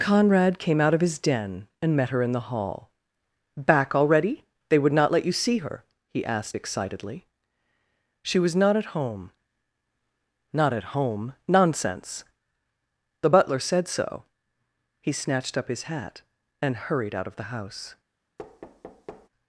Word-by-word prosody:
Conrad 200 -3 +5
came 155 -5 +1
out 155 +2 +5
of 165 - 0
his 170 -3 +1
den 105 - -2
and 160 -2 +1
met 130 -3 +1
her 125 -2 0
in 120 - -1
the 125 -1 -4
hall. 105 -6 -6 0.7
"Back 140 -1 +3
already? 155 - +3 0.3
They 155 - +6
would 145 0 +3
not 150 -1 +4
let 170 -1 +2
you 180 - 0
see 240 +4 +1
her?" - - -10 0.2
he - - -5
asked - - -4
excitedly. - - -7 1.0
"She 190 - +1
was 175 -1 +1
not 200 +2 +5
at 215 0 -4
home.", 110 - -6 1.2
"Not 150 -1 +3
at 105 -6 -6
home? 125 -3 -3
Nonsense!" 180 -4 +2 1.0
"The 160 - +4
butler 155 -7 +5
said 180 +7 0
so." - - -5 0.8
He 150 - -3
snatched 135 -2 -3
up 130 - -3
his 120 -2 -5
hat, 160 -2 -9 0.4
and 140 -3 -1
hurried 115 -3 -4
out 95 -1 -5
of - - -19
the 125 - -10
house. 105 -5 -10
150 Hz, 150 wpm, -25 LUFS, 125-175 Hz, 1.2 s, They